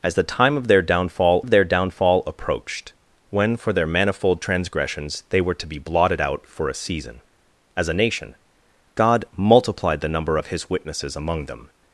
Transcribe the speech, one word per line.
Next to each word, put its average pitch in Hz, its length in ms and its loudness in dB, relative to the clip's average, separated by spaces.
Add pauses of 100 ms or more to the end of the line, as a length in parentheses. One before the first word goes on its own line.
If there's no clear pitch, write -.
As 90 120 -2
the 92 80 2
time 135 340 2
of 123 100 -4
their 98 140 6
downfall 90 600 2
of - 100 -12
their 101 140 6
downfall 92 600 2
approached, - 680 -8 (360)
when 104 260 0
for 113 160 -4
their 87 140 0
manifold 92 560 0
transgressions 78 880 -4
they 95 100 0
were 90 140 0
to 80 140 -10
be 76 100 -10
blotted 85 420 0
out 71 280 -4
for 76 220 -6
a 64 40 -6
season, 64 480 -10 (560)
as 85 100 0
a 80 60 -2
nation, 107 420 -2 (600)
God 113 300 2 (120)
multiplied 98 640 4
the 78 80 -4
number 80 280 -2
of 76 120 -2
his - 220 -8
witnesses 76 460 -6
among 78 300 -6
them. 60 240 -16 (240)